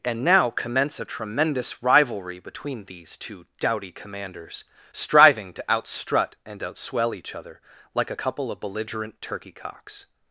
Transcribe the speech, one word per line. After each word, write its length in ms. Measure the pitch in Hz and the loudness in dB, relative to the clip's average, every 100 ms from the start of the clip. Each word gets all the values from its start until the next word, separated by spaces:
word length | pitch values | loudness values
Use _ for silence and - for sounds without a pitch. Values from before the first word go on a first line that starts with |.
And 200 | 123 117 | -2 -2
now 260 | 139 190 127 | 4 4 4
commence 500 | - 117 123 147 - | -2 0 2 0 -2
a 60 | |
tremendous 760 | 113 - 107 117 160 131 120 - | -8 -6 -4 0 0 0 -4 -2
rivalry 560 | 123 139 135 107 90 90 | 6 6 6 -2 -6 -10
between 460 | - - 151 123 | -12 -10 -8 -8
these 300 | 95 90 82 | -10 -16 -16
two 300 | - - 98 87 _ | -12 -12 -12 -16 _
doughty 320 | 135 110 95 | 0 0 -4
commanders, 720 | - 104 101 98 85 80 - - _ - | -12 -10 -8 -8 -10 -10 -12 -14 _ -10
striving 600 | - - 151 151 110 92 | -4 4 10 10 8 -6
to 100 | 87 - | -10 -2
outstrut 680 | 113 - - - 131 95 - | -2 -2 -10 0 0 0 -6
and 160 | 107 104 | -16 -8
outswell 540 | 92 - - 123 117 | -8 -6 -4 -2 -2
each 200 | 101 - | -4 -10
other, 260 | 85 85 80 _ - - | -12 -14 -18 _ -20 -4
like 160 | 120 120 | -4 -2
a 60 | |
couple 380 | 107 131 139 127 | -2 -4 -2 -6
of 100 | 101 | -4
belligerent 640 | 101 101 110 110 107 - | -6 -4 -6 -6 -6 -10
turkey 300 | - 101 92 | -8 -8 -10
cocks. 540 | - - - - - - _ _ | -12 -12 -12 -16 -16 -18 _ _